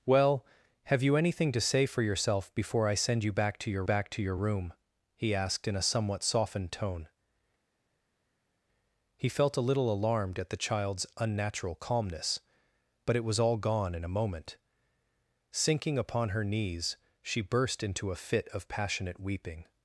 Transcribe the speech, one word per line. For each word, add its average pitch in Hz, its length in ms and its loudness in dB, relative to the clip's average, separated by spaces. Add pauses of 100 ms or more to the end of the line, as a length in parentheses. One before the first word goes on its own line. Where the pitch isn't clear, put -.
"Well, 135 400 6 (400)
have 131 180 2
you 139 120 6
anything 165 360 2
to 117 100 2
say 135 240 4
for 131 160 -2
yourself 101 540 0
before 110 320 2
I 104 80 2
send 117 280 2
you 107 80 0
back 104 280 0
to - 120 -4
your 98 140 -2
back 101 280 0
to 110 120 -4
your 95 140 -2
room?" 95 380 -2 (420)
he 110 180 0
asked 95 320 -2
in 101 100 0
a 95 60 -2
somewhat 101 400 -2
softened 101 480 0
tone. 90 380 -6 (2000)
He 131 100 0
felt 143 280 2
a 123 100 0
little 131 260 2
alarmed 104 460 0
at 92 120 -6
the 104 60 -4
child's 98 500 -2 (120)
unnatural 104 560 -2
calmness; 101 680 -4 (640)
but 117 120 2
it 117 80 0
was 110 160 0
all 117 160 4
gone 104 400 0
in 82 80 -6
a 90 120 -4
moment. 98 420 -4 (920)
Sinking 156 480 0
upon 117 320 0
her 107 140 -2
knees 98 540 -2 (220)
she - 220 -4
burst 123 400 0
into 98 300 -4
a 87 100 -8
fit - 280 0
of - 180 -8
passionate 95 520 -4
weeping. 92 460 -6 (180)